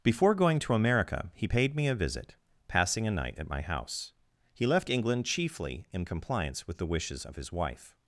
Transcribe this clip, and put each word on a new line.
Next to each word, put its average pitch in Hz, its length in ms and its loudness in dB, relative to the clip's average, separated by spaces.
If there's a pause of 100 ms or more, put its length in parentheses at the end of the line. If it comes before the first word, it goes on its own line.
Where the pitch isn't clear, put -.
Before 185 300 6
going 175 260 4
to - 140 0
America, 110 640 2
he 107 120 -2
paid 135 300 2
me 147 140 0
a 135 60 2
visit, 69 420 -4 (320)
passing 92 360 0
a 110 60 0
night 64 260 -2
at 78 120 -8
my 71 120 -4
house. 73 520 -8 (420)
He 120 100 -2
left 165 240 2
England 120 360 0
chiefly 90 640 -4
in 87 140 -4
compliance 82 640 -4
with 85 80 -8
the 90 100 -4
wishes 78 380 -4
of - 100 -14
his 69 160 -12
wife. 82 460 -6 (120)